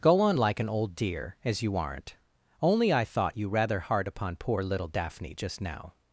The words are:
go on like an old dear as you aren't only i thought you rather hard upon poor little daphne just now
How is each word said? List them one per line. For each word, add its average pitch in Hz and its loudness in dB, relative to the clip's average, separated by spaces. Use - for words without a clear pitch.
go 170 8
on 202 4
like 107 2
an 113 -2
old 107 -2
dear 90 -4
as 113 -2
you 104 0
aren't 69 -4
only 202 4
i 123 2
thought 98 -2
you 104 -2
rather 110 0
hard 98 0
upon 92 -6
poor 107 -2
little 95 -2
daphne 82 -6
just - -8
now 82 -8